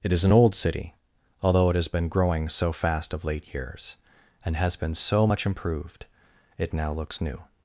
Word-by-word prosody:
It - - -3
is 90 0 +6
an 95 +1 +5
old 115 -3 +7
city, - - 0 0.5
although 90 -1 +3
it 90 - -1
has 85 -3 0
been 85 0 -3
growing 85 -3 -1
so 85 +1 +4
fast 80 -1 -2
of 80 - -8
late 75 -1 -7
years, - - -10 0.5
and 80 - -3
has 90 +1 -1
been 80 +1 -5
so 105 +6 +4
much 105 -1 0
improved, 85 -6 -7 0.5
it - - -5
now 75 -1 -4
looks 80 0 -7
new. - - -7
85 Hz, 195 wpm, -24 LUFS, 80-95 Hz, 0.5 s, old